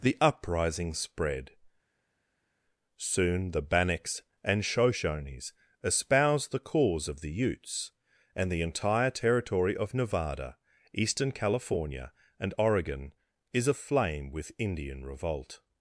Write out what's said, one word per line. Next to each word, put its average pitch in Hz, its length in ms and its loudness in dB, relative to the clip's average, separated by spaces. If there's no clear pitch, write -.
The 123 180 2
uprising 85 760 2
spread; 69 560 -4
soon 90 540 0
the 82 100 0
Bannocks 87 640 0
and 101 200 0
Shoshones 76 920 0
espoused 143 680 2
the 131 80 -4
cause 92 500 2
of 71 120 -8
the 76 100 -6
Utes, - 640 -4
and 92 160 -2
the 82 120 0
entire 107 480 0
territory 113 680 2
of 104 160 -4
Nevada, 78 640 -2
Eastern 131 360 0
California 82 800 -2
and 95 180 -4
Oregon 80 560 0
is 120 140 2
aflame 87 640 0
with 78 260 -8
Indian 71 480 -4
revolt. 67 560 -6